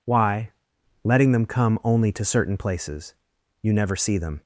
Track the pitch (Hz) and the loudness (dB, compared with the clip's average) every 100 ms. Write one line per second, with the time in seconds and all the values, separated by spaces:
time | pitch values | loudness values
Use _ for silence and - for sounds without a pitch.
0 | - 120 104 104 113 _ _ _ _ _ | 0 2 2 -2 -8 _ _ _ _ _
1 | 110 127 135 120 110 127 113 113 117 117 | 0 4 4 2 0 0 2 2 2 2
2 | 110 - 104 120 82 98 104 90 - 76 | 2 0 -2 0 0 -4 -4 -6 -6 -10
3 | - _ _ _ _ _ 110 104 101 95 | -14 _ _ _ _ _ 0 0 0 -2
4 | - 101 82 73 | -2 -2 -4 -8